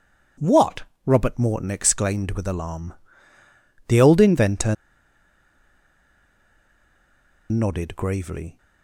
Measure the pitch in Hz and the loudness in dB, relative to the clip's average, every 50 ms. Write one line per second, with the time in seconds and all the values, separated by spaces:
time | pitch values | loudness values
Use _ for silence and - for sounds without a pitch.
0 | _ _ _ _ _ _ _ - 147 165 262 311 - - - - - _ _ _ | _ _ _ _ _ _ _ -6 0 4 4 4 4 2 -2 -14 -20 _ _ _
1 | _ 131 131 127 - 120 - - 120 113 110 110 - 98 98 95 - - - - | _ 2 2 2 2 0 -2 -2 -2 -2 -2 -4 -6 -8 -8 -2 -2 -2 -2 0
2 | 104 98 101 104 98 90 95 101 90 98 92 87 82 82 82 82 85 87 - _ | -2 -2 -2 -4 -4 -6 -6 -6 -6 -6 -6 -6 -6 -8 -8 -10 -10 -12 -14 _
3 | _ _ _ _ _ _ _ _ _ _ _ _ _ _ _ _ - - 120 117 | _ _ _ _ _ _ _ _ _ _ _ _ _ _ _ _ -4 0 4 6
4 | 127 143 170 165 214 202 180 151 110 98 101 - - 110 107 _ _ _ _ _ | 6 6 8 6 6 4 4 2 0 0 0 -2 -2 -2 -2 _ _ _ _ _
5 | _ _ _ _ _ _ _ _ _ _ _ _ _ _ _ _ _ _ _ _ | _ _ _ _ _ _ _ _ _ _ _ _ _ _ _ _ _ _ _ _
6 | _ _ _ _ _ _ _ _ _ _ _ _ _ _ _ _ _ _ _ _ | _ _ _ _ _ _ _ _ _ _ _ _ _ _ _ _ _ _ _ _
7 | _ _ _ _ _ _ _ _ _ - 107 113 113 101 85 87 85 80 - - | _ _ _ _ _ _ _ _ _ -4 -2 -2 -2 -2 -4 -6 -8 -8 -8 -8
8 | - 95 98 98 90 82 82 82 82 82 - _ _ _ _ _ | -6 -6 -6 -6 -8 -10 -12 -12 -12 -14 -18 _ _ _ _ _